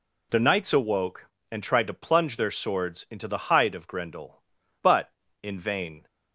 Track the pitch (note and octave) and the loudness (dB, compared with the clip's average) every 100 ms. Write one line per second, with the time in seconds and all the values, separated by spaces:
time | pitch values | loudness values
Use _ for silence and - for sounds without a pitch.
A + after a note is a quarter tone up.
0 | _ _ _ A2+ B2 G3 - D3 A2 G2+ | _ _ _ 2 4 4 4 2 2 0
1 | F#2 - - _ _ G#2+ - B2 G#2 F#2+ | -2 -6 -20 _ _ -8 0 0 0 -8
2 | - E3 D#3+ A#2 G#2+ - A2 F#2+ F2+ E2+ | 2 2 2 -2 -4 -2 -4 -2 -4 -8
3 | - G#2 G#2 G2 - D#3+ A#2 F2+ - F#2 | -14 -12 -6 -6 2 2 2 -2 -8 -8
4 | F2 D#2+ C#2+ _ _ _ _ _ F#3 A#2+ | -8 -10 -16 _ _ _ _ _ 4 4
5 | - _ _ _ G#2 G2 G2 G2+ F2 D#2 | 0 _ _ _ -10 -6 -4 -4 -6 -10
6 | _ _ _ | _ _ _